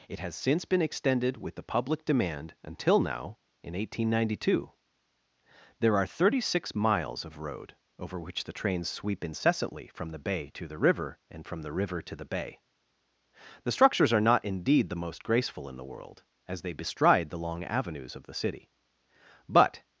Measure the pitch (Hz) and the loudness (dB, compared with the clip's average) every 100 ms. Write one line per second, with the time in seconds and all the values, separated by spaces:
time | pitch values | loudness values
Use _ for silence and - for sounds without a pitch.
0 | - 92 90 - - 160 - 185 156 - | -10 -8 -6 -2 0 0 2 0 0 0
1 | 135 127 123 131 - - - 117 135 156 | 0 2 0 -2 -8 -10 -2 -2 0 -2
2 | - 135 90 73 80 - 80 82 - 196 | 2 2 2 -2 -10 -12 -14 -2 4 4
3 | 87 60 76 110 _ _ 82 87 107 - | 4 -2 -8 -12 _ _ -8 -6 -4 -2
4 | 113 113 113 107 - 175 71 _ _ _ | 2 2 2 0 0 0 -2 _ _ _
5 | _ _ _ _ _ - - _ 117 101 | _ _ _ _ _ -20 -20 _ 4 4
6 | 92 - 185 262 - 175 - 104 110 98 | 2 2 2 4 0 -2 -2 0 2 2
7 | 65 62 85 73 76 65 - _ _ - | 0 -6 -10 -8 -8 -8 -12 _ _ -14
8 | 87 90 85 - - - 104 90 85 - | -8 -8 -8 -8 -8 -4 -2 0 -4 -6
9 | 104 101 80 78 165 175 - - - - | -4 -4 -6 0 0 0 -6 -6 -14 -10
10 | 82 80 98 92 71 - 80 78 143 143 | -8 -6 -4 -4 -6 -10 -10 2 2 2
11 | 71 - _ 82 - 82 76 80 98 87 | -4 -8 _ -14 -8 -6 -4 -2 -2 -4
12 | - 71 76 92 65 - _ _ _ _ | -6 -12 -6 -6 -6 -12 _ _ _ _
13 | _ _ _ _ - - 123 - 262 - | _ _ _ _ -20 -8 -6 6 4 6
14 | 139 113 110 120 104 95 95 147 90 87 | 4 6 6 4 2 -2 4 4 4 -2
15 | 85 80 - 117 123 - 69 64 65 60 | -4 -6 0 0 0 -8 -10 -10 -10 -12
16 | 50 52 _ _ - 92 90 78 82 - | -14 -18 _ _ -10 -6 -6 -6 -8 2
17 | 160 113 80 82 85 85 82 117 107 76 | 4 4 2 -4 -4 -4 -4 -4 -4 -8
18 | 64 - - - 104 69 _ _ _ _ | -8 -12 -12 -4 -4 -4 _ _ _ _
19 | _ _ - - - 135 123 - _ _ | _ _ -20 -20 2 6 6 2 _ _